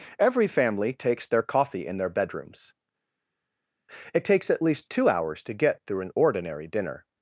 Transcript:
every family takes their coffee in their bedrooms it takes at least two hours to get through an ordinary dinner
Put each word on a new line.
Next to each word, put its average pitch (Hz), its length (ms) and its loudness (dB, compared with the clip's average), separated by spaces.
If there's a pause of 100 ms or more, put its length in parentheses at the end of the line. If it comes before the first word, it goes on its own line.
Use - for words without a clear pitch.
(180)
every 233 300 4
family 113 460 0
takes - 340 -2
their 113 160 2
coffee 135 420 0
in 92 120 -6
their 92 120 -2
bedrooms 87 640 -6 (1400)
it 175 120 2
takes 196 260 2
at 170 100 0
least 160 300 0
two 247 180 2
hours 82 360 -2
to 113 100 -8
get 143 320 0
through 95 140 -4
an 92 140 -10
ordinary 85 520 0
dinner 82 400 -6 (140)